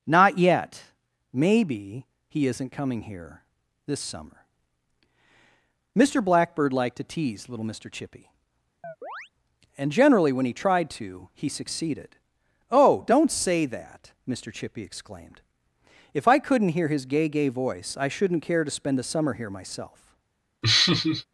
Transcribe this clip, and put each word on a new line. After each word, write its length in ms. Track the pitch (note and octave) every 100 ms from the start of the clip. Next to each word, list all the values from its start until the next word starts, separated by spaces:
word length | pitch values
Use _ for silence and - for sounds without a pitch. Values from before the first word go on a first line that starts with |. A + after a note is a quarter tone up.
| -
"Not 300 | E3 G3 F#3+
yet! 460 | F3 D3 D#2+ - - _ _ _ _
Maybe 720 | B2 E3+ A3+ F#3+ A2 G2+ A#2 - _ _
he 200 | D#3 C3
isn't 240 | A#2+ C3
coming 320 | - C#3 A#2
here 400 | G#2 F#2+ D#2+ D2+ _ _ _ _
this 140 | - C#3+
summer." 460 | - E2 D2+ _ _ _ _ _ _ _ _ _ _ _ _ _ _ _ _
Mister 280 | G3 C#4 C#4+
Blackbird 520 | F#3 F3 E3+ - C#3+
liked 240 | C3 B2 -
to 60 |
tease 460 | C3+ - C#3+ G2 -
little 160 | A#2+
Mister 240 | A2 G#2 A2
Chippy. 400 | - A2 - _ _ _ _ _ _ E5+ D#5+ D#5 - - _ _ _ _ -
And 160 | C#3
generally 400 | D3 C#4+ A#3 D3+
when 140 | C3 C3
he 60 |
tried 380 | A#2 G3 F3+ D#3+
to, 380 | - G2+ F#2 F#2
he 140 | _ C#3+
succeeded. 680 | - A#2+ - E3 A2 - _ _ _ _ _ _
"Oh! 340 | B3 B3 A2 -
Don't 260 | B3+ C4
say 320 | - - E3+ D3
that!" 460 | G#2 D#2 - - _ -
Mister 260 | A#2+ -
Chippy 300 | - A2+ -
exclaimed. 580 | G2 - - F#2 E2 - _ _ _ _ _ _ _
"If 160 | A3+ A#3
I 100 | C4+
couldn't 320 | - C4 F#3+
hear 180 | D#3 D#3
his 180 | D3 C3
gay 240 | D3 D#3+
gay 180 | D3 C#3+
voice 480 | B2 B2+ F2+ F#2+ -
I 120 | C#3
shouldn't 340 | - G3 E3+
care 220 | - E3+
to 60 | D3
spend 300 | - D3 C3
a 40 |
summer 280 | - E3 D3+
here 160 | A#2 A2
myself." 640 | G2 F#2 - F#2 _ _ _ _ _ _ _ - - - C#3+ D#3+ - -